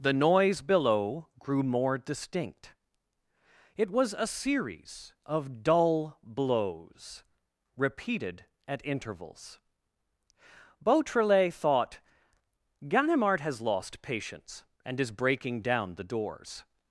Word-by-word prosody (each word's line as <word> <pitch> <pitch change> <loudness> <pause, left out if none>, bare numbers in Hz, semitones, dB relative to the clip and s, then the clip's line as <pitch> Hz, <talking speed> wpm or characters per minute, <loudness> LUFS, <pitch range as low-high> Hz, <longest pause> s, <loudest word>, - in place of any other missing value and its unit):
The 135 0 +3
noise 185 +7 +5
below 155 - +2
grew 135 +2 -1
more 130 +1 +1
distinct. 140 +1 -7 1.0
It 215 -2 0
was 245 -2 +2
a 225 - 0
series 270 +5 -4
of 140 -6 -4
dull 160 +1 +3
blows, 115 -9 -4 0.5
repeated 135 - -3 0.2
at 140 0 -6
intervals. 125 - -8 1.2
Beautrelet 215 - +4
thought: - - +1 0.8
"Ganimard 230 - +3
has 145 -7 -5
lost 110 -5 -3
patience - - -8 0.2
and 130 +1 -7
is 135 -4 0
breaking 125 +1 -1
down 115 -5 0
the 100 - -10
doors." 105 +2 -7
140 Hz, 100 wpm, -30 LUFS, 120-190 Hz, 1.2 s, noise